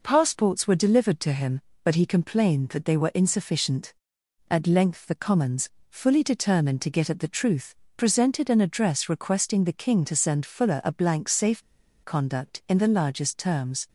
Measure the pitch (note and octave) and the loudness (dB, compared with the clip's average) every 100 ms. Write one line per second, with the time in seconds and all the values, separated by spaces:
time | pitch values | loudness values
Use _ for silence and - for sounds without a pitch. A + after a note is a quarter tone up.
0 | - D4 D#4+ - G#3 F#3 - F3+ G#3 A#3+ | 2 2 2 2 0 0 0 2 4 4
1 | A3+ D#3+ D#3 C#3 C3+ C3 - - - D#3+ | 2 -2 -2 -2 -2 -4 -8 -4 0 2
2 | F3 F#3 - A3 G#3 C#3+ C3 D3 E3 D#3+ | 2 2 0 2 2 2 -2 -4 0 0
3 | D#3+ F#3 F#3 - - D#3 - C3 - _ | 0 2 0 0 -4 -4 -2 -4 -6 _
4 | _ _ _ _ _ E3+ E3+ F3 F#3 E3 | _ _ _ _ _ -2 2 2 2 -2
5 | - D#3+ - F#3+ C3 B2+ - - - - | -8 -6 0 2 2 -2 -6 -12 -20 -2
6 | C4 D4 C#4 A#3 - F3+ C#3+ C3 D#3+ E3 | 2 2 2 -2 0 2 2 -2 -2 -2
7 | D#3 A2 D#3 - B3 D3 - - - - | -2 -2 -6 -2 0 0 -4 -20 -20 -2
8 | A#3 A#3+ B3+ C4 C#4 A3+ F#3 - G#3 C#3+ | 0 2 2 0 0 2 2 0 0 0
9 | - D#3+ - G3 - G3+ F3 - - G#3+ | -4 -6 -2 -2 0 0 0 -2 0 0
10 | D3 D#3 E3+ D3 C#3+ - A#3+ E3 - - | 0 -2 0 -2 -4 -2 -2 0 -4 -2
11 | F3 D#3 - - G#3+ A3+ _ _ _ _ | 0 0 -4 -2 -2 -2 _ _ _ _
12 | - D3+ C3+ C3 C3+ - - F#3 G#3+ G#3 | -6 -4 -2 -4 -8 -18 -2 0 2 2
13 | C#3+ C3+ C#3+ - F#3 D3+ B2+ C3 - | 0 -2 -6 -4 -4 -2 -4 -8 -8